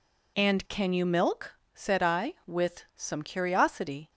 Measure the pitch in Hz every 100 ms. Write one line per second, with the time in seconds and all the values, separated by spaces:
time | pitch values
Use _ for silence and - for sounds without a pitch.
0 | _ _ _ - 202 196 - - 190 180
1 | 180 170 233 440 - - _ - - 190
2 | 175 170 247 - - 170 175 - - -
3 | - 151 156 185 180 185 277 - 170 139
4 | 156